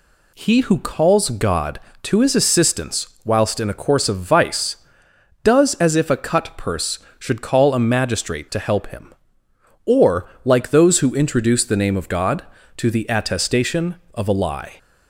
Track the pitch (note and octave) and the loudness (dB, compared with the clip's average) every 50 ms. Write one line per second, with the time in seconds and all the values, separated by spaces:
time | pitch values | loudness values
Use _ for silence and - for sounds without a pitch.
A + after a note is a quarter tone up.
0 | _ _ _ _ _ _ _ - - - A3+ B3+ B3+ - G3+ C#3+ - - - - | _ _ _ _ _ _ _ -6 0 2 2 2 4 2 0 0 0 -10 -4 2
1 | D#3 F3 G3 G#3 G3+ - A#2+ G2+ A2 G#2 F2+ E2 D2 D2 - - - - - - | 4 4 4 4 2 -2 -4 -2 0 0 0 0 -2 -6 -10 -12 -20 -20 -20 -16
2 | - - - G#3 B3+ C#4 - G#3 - - - F3 E3 - - - D#2+ - - - | -4 0 2 2 2 2 2 0 0 2 2 2 2 2 0 -4 -10 -8 -8 -10
3 | - - _ _ _ A2 A2 A2 A2 - - - A2+ G2+ F#2+ - - - C#3+ C3+ | -10 -10 _ _ _ 0 2 2 2 0 -2 -4 -4 -6 -6 -4 -2 0 0 0
4 | - - G#2 F#2 F2+ - D#3 E3+ B2 D2+ - - - - - _ _ _ _ _ | 0 -2 -4 -6 -2 0 2 2 2 0 -4 -6 -6 -8 -8 _ _ _ _ _
5 | _ _ _ _ _ _ _ _ _ G#3+ A#3+ C4+ D4 B3+ - - F3 E3 D#3 D#3+ | _ _ _ _ _ _ _ _ _ 4 4 4 4 2 2 0 0 0 2 0
6 | D#3+ - C#3 - - - - D#3+ - - - - - - E2+ D#2 - - - - | 0 0 -2 -4 -2 -2 -2 -4 -4 -4 -18 -10 -8 -8 -6 -6 -6 -8 -8 -10
7 | _ - _ _ - - B2 - - - - C3 C#3 D3 C3 B2 A#2 A2+ B2 B2+ | _ -20 _ _ -6 -6 -6 -6 -4 0 2 4 4 4 4 2 0 2 2 0
8 | C3 B2+ A2+ - - - E2 D2+ - _ - G#2+ - - G#2 G2 - - - B1 | 0 -2 -4 -6 -4 -8 -8 -10 -10 _ -8 -8 -2 -2 -2 -2 -2 -6 -14 -16
9 | - - - _ _ _ _ _ _ _ _ _ _ _ _ _ _ - A#3+ C4+ | -18 -20 -20 _ _ _ _ _ _ _ _ _ _ _ _ _ _ 2 4 6
10 | A3+ A2+ F2 F2+ - - - _ - B2 B2+ B2+ - - - D3+ E3+ F3+ F3 - | 6 4 4 0 -4 -8 -20 _ 2 2 2 2 2 2 4 6 6 6 4 2
11 | D3 C3 A2 C3+ D3 C#3+ - B2+ G#2+ A#2 A#2+ A#2+ - - G#2+ G2+ G2+ G2 G2 F#2+ | 0 0 2 0 -2 0 0 0 2 2 0 0 0 -2 0 0 0 0 -2 -2
12 | F2+ - F#2+ F2 F2+ G2 C#3 F#3 - - - _ _ _ _ - - A#2 G#2+ A2+ | -4 -4 -4 -2 -2 -2 -2 -4 -8 -16 -20 _ _ _ _ -4 -2 0 0 -2
13 | G#2+ - A#2 G#2+ - - F#2+ F2+ - - - B2 B2 - - E3+ E3 F3 E3+ _ | -2 -2 -4 -4 -2 -4 -4 -4 -2 0 0 0 0 -2 -4 -4 -4 -4 -8 _
14 | _ _ - - G2 G#2 G2+ G2 F#2+ D#2+ C#2+ C2+ - - - - _ _ _ _ | _ _ -10 -6 -2 -2 0 0 -2 -4 -4 -8 -12 -16 -20 -20 _ _ _ _
15 | _ | _